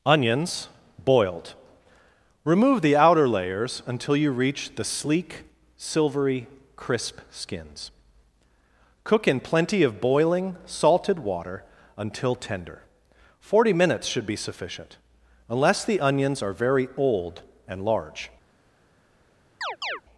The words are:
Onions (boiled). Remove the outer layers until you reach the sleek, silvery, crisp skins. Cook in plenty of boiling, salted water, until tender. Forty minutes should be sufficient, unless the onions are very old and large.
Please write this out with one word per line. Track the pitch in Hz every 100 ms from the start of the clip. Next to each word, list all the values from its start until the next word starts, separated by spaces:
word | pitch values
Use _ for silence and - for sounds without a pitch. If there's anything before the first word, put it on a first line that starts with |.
Onions | 135 151 117 123 175 - - - _ -
(boiled). | - 131 95 85 - - - _ _ _ _ _ _ _
Remove | 147 180 262 254
the | 156
outer | 143 160 170 135
layers | 104 92 95 127 -
until | - 123 -
you | 143 151
reach | 123 131 139 -
the | -
sleek, | 107 - 143 160 - - - _ _ _
silvery, | - 160 151 139 139 127 117 - _
crisp | - - 120 - - -
skins. | - - 90 78 76 - _ _ _ _ _ _ _ _ _ _ _
Cook | - 220 202
in | 131
plenty | - 165 175 208
of | 143 101
boiling, | 123 139 165 180 190 180
salted | - - 156 180 - 175
water, | 104 87 87 95 - _ _ -
until | 104 - 127
tender. | 123 - 98 82 76 _ _ _ _ _ _
Forty | - 208 233
minutes | 170 180 107 -
should | 127
be | 107
sufficient, | 104 - - 90 - 82 - _ _ _ _ -
unless | 120 151 208
the | - 196
onions | 139 139 139 139
are | 101
very | 90 120 135 127 -
old | 139 101 87 87 - _ -
and | 95
large. | 101 107 78 - - _ _ _ _ _ _ _ _ _ _ _ _ _ 807 392 855 523 _